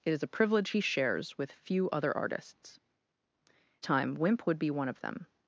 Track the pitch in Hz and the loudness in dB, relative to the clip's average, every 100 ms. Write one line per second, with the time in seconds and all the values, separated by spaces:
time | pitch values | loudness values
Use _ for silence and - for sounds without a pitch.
0 | - 156 139 - 220 214 196 214 - - | 0 0 -2 0 4 4 2 0 0 0
1 | 131 85 - - 139 - - 185 185 151 | 0 0 -4 -8 -8 -8 -2 0 2 0
2 | 143 - - - - - - - _ _ | 0 0 -2 -4 -8 -20 -20 -20 _ _
3 | _ _ _ _ _ _ _ _ - 135 | _ _ _ _ _ _ _ _ 0 2
4 | 131 139 170 233 - 160 156 143 135 - | 2 0 2 2 0 0 0 0 -4 -4
5 | 53 - 175 _ | -8 -10 -16 _